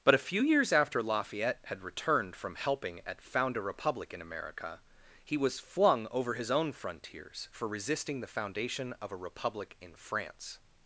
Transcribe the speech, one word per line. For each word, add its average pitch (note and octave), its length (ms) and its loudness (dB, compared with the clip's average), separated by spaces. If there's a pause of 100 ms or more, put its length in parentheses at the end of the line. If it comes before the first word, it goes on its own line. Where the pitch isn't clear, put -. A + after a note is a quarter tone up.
But C#3 120 10
a C3 40 2
few G3 240 0
years C#4+ 300 4
after D3 320 4
Lafayette G#2+ 600 0
had G2 180 -6
returned G2 540 0
from F2+ 180 -6
helping F2+ 520 -2
at F#2 140 -8
found B2+ 360 0
a A2 40 0
republic G2 520 -2
in F2+ 80 -10
America E2 600 -8 (460)
he D3+ 100 0
was C3+ 220 2
flung D3 540 4
over B2 220 0
his A#2 180 -2
own D3+ 180 4
frontiers - 800 -10
for - 160 -4
resisting A#2+ 540 -2
the G#2 80 -6
foundation A#2 720 -4
of G#2 100 -8
a G2 60 -8
republic G2 640 -6
in F2 160 -16
France. - 640 -6 (240)